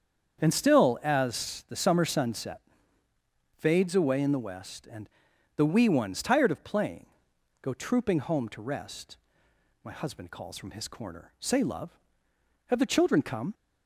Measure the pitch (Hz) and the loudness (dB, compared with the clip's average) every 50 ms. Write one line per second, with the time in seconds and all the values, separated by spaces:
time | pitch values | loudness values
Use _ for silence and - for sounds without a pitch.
0 | _ _ _ _ _ _ _ _ 156 160 - - - 277 302 277 180 131 120 - | _ _ _ _ _ _ _ _ 0 2 2 2 4 6 6 8 6 6 2 0
1 | - 151 147 135 131 123 113 - - - - - - _ 117 - - 196 170 175 | -2 0 2 2 0 0 -2 -6 -8 -10 -10 -14 -14 _ -10 0 2 2 4 4
2 | 165 - - 156 131 120 110 - - 104 85 - _ _ _ _ _ _ _ _ | 2 2 0 -2 -2 -2 -4 -8 -10 -12 -12 -14 _ _ _ _ _ _ _ _
3 | _ _ _ _ _ _ _ _ _ _ _ _ - 156 165 180 196 175 170 196 | _ _ _ _ _ _ _ _ _ _ _ _ 0 2 4 4 2 2 2 2
4 | 175 135 131 139 143 139 143 135 113 101 90 92 98 - - - _ - 117 107 | 2 2 2 2 2 2 0 0 -2 -8 -10 -10 -14 -16 -18 -18 _ -16 -14 -14
5 | 104 - _ _ _ _ _ _ _ _ _ - 147 151 165 226 247 226 165 127 | -14 -16 _ _ _ _ _ _ _ _ _ 2 2 4 6 6 6 6 6 4
6 | 110 98 92 - - - 254 302 285 202 147 - _ - - 208 196 113 82 - | 2 0 -4 -6 0 2 4 4 4 2 2 -2 _ -4 -2 -2 -2 -2 -6 -12
7 | - _ _ _ _ _ _ _ _ _ _ _ - 135 123 - - - 247 247 | -18 _ _ _ _ _ _ _ _ _ _ _ -8 -8 -8 -8 -4 -2 -2 0
8 | 233 - 185 151 120 - 165 143 120 107 - - 104 123 143 101 85 - - - | 2 2 0 0 0 0 -2 -2 -2 -4 -8 -12 -8 -8 -8 -8 -8 -12 -16 -18
9 | - _ - _ _ _ _ _ _ _ _ _ _ _ _ _ _ 113 101 - | -18 _ -20 _ _ _ _ _ _ _ _ _ _ _ _ _ _ -16 -10 -8
10 | - 139 - - 90 85 - - 95 87 - - - 95 - 107 - - - - | -8 -8 -8 -12 -16 -16 -14 -14 -12 -12 -12 -12 -12 -12 -12 -12 -12 -12 -12 -12
11 | 110 92 82 82 - - _ _ - - 247 285 233 131 85 82 156 175 _ _ | -12 -12 -12 -14 -18 -20 _ _ -4 0 0 0 0 -2 -4 -6 -10 -14 _ _
12 | _ _ _ _ _ _ _ _ _ _ _ _ _ _ 247 233 269 - - - | _ _ _ _ _ _ _ _ _ _ _ _ _ _ 0 0 0 0 2 2
13 | 349 349 220 156 - - 131 107 120 180 - _ _ _ _ _ _ | 2 4 2 2 0 0 -8 -6 -6 -8 -8 _ _ _ _ _ _